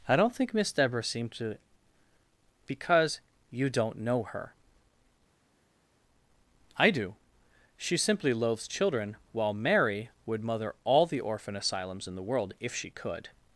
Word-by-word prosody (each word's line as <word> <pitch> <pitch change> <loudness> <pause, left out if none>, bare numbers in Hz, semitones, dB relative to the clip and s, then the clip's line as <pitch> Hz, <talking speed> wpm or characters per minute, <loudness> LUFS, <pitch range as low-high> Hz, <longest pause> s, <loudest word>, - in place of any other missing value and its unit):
"I - - +6
don't 225 +5 +5
think 250 -2 -1
Miss 210 -3 +2
Deborah 125 -5 +2
seemed" 115 0 -3
to 110 -3 -6 1.1
"Because 160 +3 +3 0.3
you 135 +3 -1
don't 115 -4 -1
know 120 +2 0
her. - - -10 2.2
I - - +9
do. - - -2 0.6
She 175 - -1
simply 160 - +3
loathes 115 -1 -1
children, 115 - -1 0.2
while 110 -2 0
Mary 105 0 +3 0.2
would 110 -1 -4
mother 115 -2 -3
all 155 +4 +7
the 150 -5 -3
orphan 105 -1 -6
asylums 95 -1 -3
in 90 - -10
the 95 - -9
world, 115 -2 -2
if - - -6
she - - -4
could. - - -8
115 Hz, 140 wpm, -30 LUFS, 110-145 Hz, 2.2 s, I